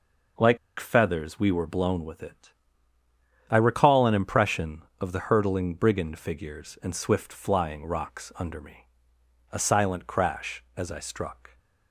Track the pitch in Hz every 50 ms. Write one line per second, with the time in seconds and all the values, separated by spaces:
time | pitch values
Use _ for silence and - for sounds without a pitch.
0 | _ _ _ _ _ _ _ - 113 117 120 - _ _ _ - - - - 120
1 | 110 90 90 80 78 80 - - 104 101 90 85 82 76 82 92 95 92 92 90
2 | 78 80 76 _ 78 78 - _ _ - _ _ _ _ _ _ _ _ _ _
3 | _ _ _ _ _ _ _ _ _ _ 113 113 113 117 113 - - 147 139 131
4 | 127 117 107 98 95 - - 117 107 - - - 82 80 78 76 - _ _ _
5 | 98 92 87 92 - - 117 110 101 101 95 95 92 90 85 85 - 113 107 92
6 | 85 80 78 - - 98 82 73 78 76 76 76 78 - - - - 95 90 -
7 | - - 107 92 - - - - - - 98 92 85 78 78 76 76 82 85 80
8 | 76 - _ - - - - - 92 82 80 78 76 - - - _ _ _ _
9 | _ _ _ _ _ _ _ _ _ _ - 101 - - 110 104 101 95 92 87
10 | - - - - 104 85 71 - - - - - _ _ _ - 90 80 78 73
11 | - - - - 87 76 - _ _ - _ _ _ _ _ _ _ _